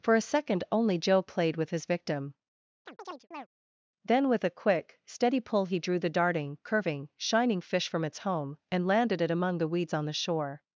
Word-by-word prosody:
For 225 - +5
a 225 - +5
second 235 -8 0
only 215 -4 +3
Joe 190 +3 +4
played 170 -3 -1
with 160 -2 -2
his 165 -2 -4
victim. 155 -5 -3 1.7
Then, 260 +3 +3
with 225 -5 +2
a 180 - +1
quick, 180 -4 0
steady 245 +2 +1
pull, 210 -4 0
he 185 -1 -2
drew 180 +2 -1
the 175 -2 -2
darting, 160 -4 0
curving, 165 -10 -2
shining 225 -4 +2
fish 180 +1 -1
from 170 -3 -3
its 150 - -6
home, 155 -7 -4
and 180 0 0
landed 200 -1 +3
it 170 0 +1
among 180 +1 0
the 165 -1 0
weeds 175 0 -2
on 150 -1 -1
the 150 - -5
shore. 150 -3 -2
175 Hz, 190 wpm, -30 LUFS, 160-205 Hz, 1.7 s, For